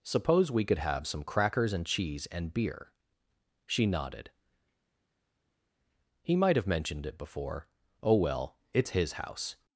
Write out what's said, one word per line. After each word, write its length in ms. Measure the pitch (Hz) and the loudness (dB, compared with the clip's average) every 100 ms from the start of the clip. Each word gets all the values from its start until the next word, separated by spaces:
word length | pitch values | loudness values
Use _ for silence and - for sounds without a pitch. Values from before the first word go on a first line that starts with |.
Suppose 460 | - 123 131 175 170 | 0 0 4 4 4
we 160 | 117 | 0
could 140 | 101 87 | 2 2
have 280 | 76 69 76 | 2 -2 -4
some 160 | 78 | -8
crackers 500 | 73 - 104 - 117 | -2 2 2 2 0
and 120 | 95 | -2
cheese 400 | 85 - 82 71 - | -2 -2 -2 -4 -8
and 240 | 87 82 | -6 -4
beer?" 420 | 117 104 - - _ _ _ _ _ _ _ - | -2 -2 -4 -16 _ _ _ _ _ _ _ -6
She 180 | - | 0
nodded. 460 | 107 82 65 - - _ _ _ _ _ _ _ _ _ _ _ _ _ _ _ _ _ _ _ | 2 2 -4 -10 -16 _ _ _ _ _ _ _ _ _ _ _ _ _ _ _ _ _ _ _
"He 100 | - | -2
might 220 | 180 190 139 | 2 4 4
have 100 | 98 | 2
mentioned 400 | 82 80 73 71 | 0 0 -6 -8
it 100 | - | -8
before. 520 | - 73 69 76 - _ _ _ | -10 -6 -6 -6 -10 _ _ _
Oh 120 | 110 | 4
well, 420 | 110 80 67 67 _ _ | 4 4 0 -6 _ _
it's 180 | 120 - | 0 2
his 220 | 92 80 | 0 0
house." 420 | - - - - - _ | -4 -10 -10 -12 -12 _